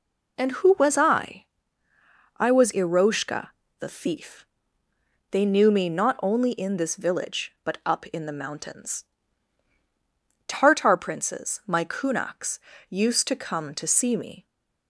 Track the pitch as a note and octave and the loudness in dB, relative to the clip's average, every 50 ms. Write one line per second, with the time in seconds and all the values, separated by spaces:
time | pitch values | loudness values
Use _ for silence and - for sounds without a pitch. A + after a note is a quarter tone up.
0 | _ _ _ _ _ _ _ - B3+ C4 C4 - - F#4 F#4+ - C#4 D4 C#4+ C#4 | _ _ _ _ _ _ _ -4 -4 -4 -4 4 4 4 6 6 4 2 4 2
1 | D4+ D#4+ A#3+ - - - - - _ _ _ _ _ _ _ _ _ _ _ _ | 4 4 2 0 -2 -6 -16 -20 _ _ _ _ _ _ _ _ _ _ _ _
2 | _ _ _ _ _ _ _ _ G#3 A#3+ B3+ C4 B3+ G#3 - G3 F#3 E3+ E3+ F3+ | _ _ _ _ _ _ _ _ 2 4 6 6 6 4 4 -2 0 2 4 4
3 | F#3+ A3 G#3 - - - - - - - _ _ _ _ _ _ C#3+ C3+ - - | 4 4 2 0 -4 -4 -6 -8 -8 -10 _ _ _ _ _ _ -14 -12 -12 -6
4 | - - - - - - - - _ _ _ _ _ _ _ _ _ _ _ _ | -4 -4 -4 -4 -8 -20 -20 -20 _ _ _ _ _ _ _ _ _ _ _ _
5 | _ _ _ _ _ _ - G3 G3+ G3+ G3 G3+ G#3 G#3+ G#3 G3+ F#3 F3 D#3+ F3 | _ _ _ _ _ _ -2 0 0 2 4 6 6 6 4 4 0 0 -2 0
6 | G#3 B3+ C4 - - F#3+ G#3+ A#3+ B3+ B3 A#3 - F#3 G3 G3+ F3 E3 D#3+ - - | 0 0 0 0 -2 -2 0 0 0 -2 -2 -4 -4 -4 -2 -2 -2 -4 -4 -4
7 | F3 F3 F#3 D#3+ - - - - - - _ _ _ D#3+ - - _ - - - | -2 -2 -2 -2 -4 -6 -8 -10 -10 -10 _ _ _ -8 -8 -6 _ -4 -4 -4
8 | - - - E3 D#3 D3+ D3 C#3+ C#3 C#3 D3+ D3+ - - - - - - - - | -4 -10 -10 -8 -8 -8 -8 -8 -8 -8 -10 -10 -12 -14 -16 -14 -12 -10 -10 -12
9 | _ _ _ _ _ _ _ _ _ _ _ _ _ _ _ _ _ _ _ _ | _ _ _ _ _ _ _ _ _ _ _ _ _ _ _ _ _ _ _ _
10 | _ _ _ _ _ _ _ _ _ - - - - C#4+ D#4 - - A#3 F#3+ F3 | _ _ _ _ _ _ _ _ _ -12 -2 4 6 6 6 6 4 4 4 4
11 | - - D#3+ D3+ - - - - - - - - _ - F3 E3+ E3+ A#3+ - - | 0 -10 -8 -6 -6 -8 -8 -8 -10 -10 -10 -10 _ -2 -2 -2 -2 -4 -6 -4
12 | - C4+ B3 D#3 - - - _ - - - - _ - - - _ _ - F#3 | -4 -2 -2 -4 -4 -6 -10 _ -10 -10 -10 -10 _ -20 -20 -20 _ _ -2 0
13 | G#3+ A#3+ A3+ - - - C#4 - - - E3+ E3 D#3 C#3 D3 - - D#3 - - | 0 2 2 0 0 -2 -4 -6 -4 -6 -6 -6 -6 -8 -10 -8 -4 0 0 0
14 | - B3 A#3+ F3+ - D#2 - - _ _ _ _ _ _ _ _ _ | 2 0 -2 -2 -4 -8 -14 -20 _ _ _ _ _ _ _ _ _